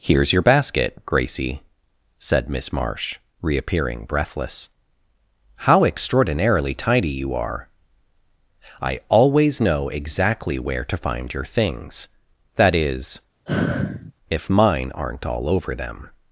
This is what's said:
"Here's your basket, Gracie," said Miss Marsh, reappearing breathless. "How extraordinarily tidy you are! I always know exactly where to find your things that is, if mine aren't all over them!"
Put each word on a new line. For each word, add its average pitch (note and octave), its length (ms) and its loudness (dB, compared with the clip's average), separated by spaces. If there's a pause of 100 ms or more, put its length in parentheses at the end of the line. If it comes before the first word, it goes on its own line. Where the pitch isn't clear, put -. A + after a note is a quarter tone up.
"Here's C#2+ 300 2
your F2+ 80 4
basket, A#2 640 2
Gracie," C2 560 -2 (560)
said B1+ 320 0
Miss C2+ 240 -4
Marsh, A#1+ 460 -6 (240)
reappearing C2+ 600 -2
breathless. - 640 -4 (960)
"How F3 160 6
extraordinarily F2+ 920 2
tidy A2+ 380 0
you C2+ 240 -4
are! A1+ 340 -6 (1120)
I C2+ 280 -6
always C#3+ 520 4
know D2+ 280 2
exactly D2+ 680 -2
where B1+ 280 -4
to - 120 -4
find B1 380 -6
your C#2 100 -6
things - 640 -4 (480)
that F#2+ 180 6
is, C#2 460 0 (1120)
if D#2+ 180 -4
mine F#2 460 2
aren't A#1+ 320 -8
all A#1+ 240 -4
over F2 260 0
them!" A1+ 340 -12 (220)